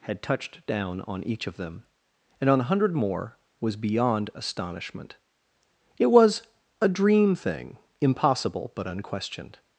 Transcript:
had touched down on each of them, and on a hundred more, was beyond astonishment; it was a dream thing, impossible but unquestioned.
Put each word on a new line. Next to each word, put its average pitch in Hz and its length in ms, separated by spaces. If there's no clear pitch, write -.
had 104 200
touched - 440
down 95 360
on 95 220
each 110 240
of - 100
them, 87 260
and 135 100
on 135 100
a 123 100
hundred 196 260
more, 101 420
was 110 160
beyond 110 580
astonishment; - 800
it 247 80
was 226 380
a 208 80
dream 202 480
thing, 123 420
impossible 131 760
but 95 120
unquestioned. 92 720